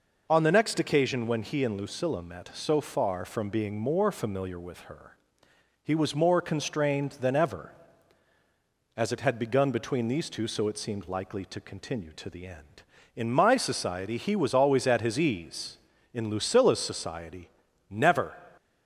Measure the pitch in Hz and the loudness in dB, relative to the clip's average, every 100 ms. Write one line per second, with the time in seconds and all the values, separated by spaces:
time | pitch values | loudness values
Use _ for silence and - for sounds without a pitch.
0 | _ _ _ 160 156 196 220 - 160 147 | _ _ _ 4 6 4 4 -2 2 2
1 | 131 127 113 117 104 147 127 98 101 - | 4 0 0 -2 -2 -2 0 -2 -6 -4
2 | 175 104 85 87 - - - 151 - - | -4 -4 -8 -14 -14 -8 0 0 0 0
3 | 110 90 92 - 104 110 104 104 117 170 | 0 -2 -4 -4 -2 -2 -2 -2 -2 2
4 | 208 - 110 95 95 87 87 80 - 78 | 0 0 -4 -4 -6 -8 -12 -14 -18 -18
5 | 78 _ _ _ _ _ _ _ - 156 | -20 _ _ _ _ _ _ _ -2 0
6 | 147 147 170 175 170 156 - 151 147 139 | 2 2 4 4 2 -2 -2 0 0 0
7 | 139 - 127 139 160 80 - - - _ | -2 -2 0 2 2 -2 -14 -20 -20 _
8 | _ _ _ _ _ _ _ _ _ - | _ _ _ _ _ _ _ _ _ -4
9 | 113 117 135 117 113 131 139 120 - 131 | -2 0 0 0 0 2 2 0 -2 -2
10 | 113 143 160 - 113 - 107 104 - 101 | 0 -2 -4 -6 -4 -2 -2 -2 -6 -8
11 | 90 92 95 101 92 101 - 98 - 127 | -6 -6 -6 -8 -8 -12 -14 -16 -8 -8
12 | 80 73 98 87 92 82 - - _ _ | -8 -14 -14 -12 -14 -16 -20 -20 _ _
13 | _ - 117 135 202 262 - - 95 90 | _ -6 0 4 6 4 2 -2 -4 -4
14 | 98 117 - 208 131 131 143 135 131 117 | -4 -4 -2 0 4 4 6 4 4 2
15 | 117 113 165 92 78 - - - _ _ | 2 2 0 0 -8 -12 -14 -16 _ _
16 | _ 120 110 104 - 240 240 117 - 101 | _ -6 -4 -2 4 6 6 4 -2 -6
17 | - 82 82 90 85 _ _ _ _ 101 | -8 -8 -12 -14 -18 _ _ _ _ 2
18 | 156 135 85 - - - _ _ | 4 4 -2 -10 -20 -20 _ _